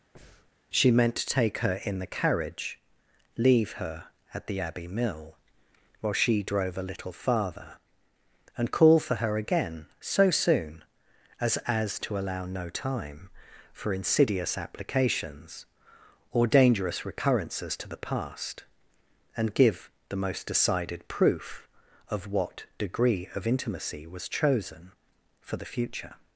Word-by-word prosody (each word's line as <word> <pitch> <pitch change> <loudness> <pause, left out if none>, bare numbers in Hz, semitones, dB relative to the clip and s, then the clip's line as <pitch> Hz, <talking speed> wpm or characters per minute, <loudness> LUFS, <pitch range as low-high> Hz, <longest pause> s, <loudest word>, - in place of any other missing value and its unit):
She 130 - +7
meant 120 0 +4
to - - -1
take 115 -6 +1
her 95 +1 -1
in 100 -2 -3
the 95 - -5
carriage, - - -2 0.6
leave 120 -3 +4
her - - -7 0.3
at - - -8
the 95 - -4
Abbey 85 -1 -5
Mill, 90 -7 -4 0.6
while 105 -1 -2
she 110 -2 +3
drove 95 -2 -2
a 95 0 -5
little 95 - -8
farther, - - -2 0.8
and 120 -1 -2
call 160 0 +9
for 125 -5 -2
her 110 -2 -1
again 80 -7 -2
so 195 -1 +4
soon, 80 - +2 0.6
as 115 -1 +3
as 110 -3 0
to 105 - -3
allow 95 -1 -4
no 90 -2 -6
time 95 - -5 0.5
for 105 - -3
insidious 95 0 +2
applications 80 - -3 0.6
or 120 0 +3
dangerous 120 -9 +5
recurrences - - -1
to - - -9
the - - -10
past, - - -6 0.7
and 110 -2 -1
give 115 -9 +4 0.2
the 100 - -5
most 95 -1 -3
decided 85 -1 +1
proof - - 0 0.4
of 105 -2 -4
what 100 -3 -3
degree 105 -1 0
of 100 - -5
intimacy 110 - -2
was 90 +2 -9
chosen 95 - -1 0.5
for - - -6
the - - -10
future. 120 0 -5
100 Hz, 130 wpm, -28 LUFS, 90-120 Hz, 0.8 s, call